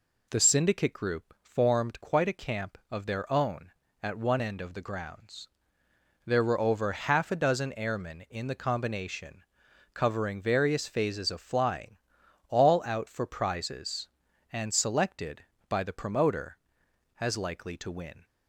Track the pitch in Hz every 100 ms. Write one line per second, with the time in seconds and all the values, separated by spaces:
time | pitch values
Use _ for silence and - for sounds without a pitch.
0 | _ _ _ 117 - 143 175 202 147 -
1 | 98 82 _ - _ - 123 117 117 -
2 | - 151 165 - - 107 101 - _ 107
3 | 101 98 - 139 131 80 92 _ _ _
4 | 104 101 117 127 110 98 90 95 92 95
5 | 80 - 110 - - _ _ _ _ _
6 | _ _ - 120 117 120 110 110 104 95
7 | - 147 - 180 147 127 139 110 110 110
8 | 87 80 - 113 127 131 131 120 120 107
9 | 90 - 80 - _ _ _ _ _ -
10 | 120 110 107 98 107 123 143 147 - 120
11 | 104 101 92 90 - 127 127 80 - -
12 | _ _ _ _ _ 117 143 170 123 113
13 | - - 123 - 101 87 - 65 - -
14 | - _ _ _ _ 117 110 - 117 123
15 | 190 - 82 73 - _ _ 101 95 -
16 | 104 110 156 92 - - _ _ _ _
17 | _ _ 117 120 90 82 90 87 95 87
18 | 85 92 _ _